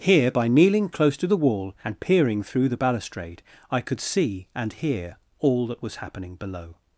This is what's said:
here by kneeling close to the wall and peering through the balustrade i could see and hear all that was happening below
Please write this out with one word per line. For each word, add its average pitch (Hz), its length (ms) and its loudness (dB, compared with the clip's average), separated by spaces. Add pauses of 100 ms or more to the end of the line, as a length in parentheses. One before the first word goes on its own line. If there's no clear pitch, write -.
here 143 300 4
by 120 180 0
kneeling 190 400 6
close 151 300 0
to 185 100 -2
the 175 160 2
wall 98 300 0 (100)
and 107 160 -6
peering 131 420 2
through 131 280 0
the 120 80 -2
balustrade 101 680 -4 (260)
i 127 120 -2
could - 180 -6
see 104 560 -2
and 117 160 -4
hear 95 460 -6 (240)
all 123 260 2
that 117 160 -10
was 113 140 -8
happening 92 400 -12
below 87 380 -12 (220)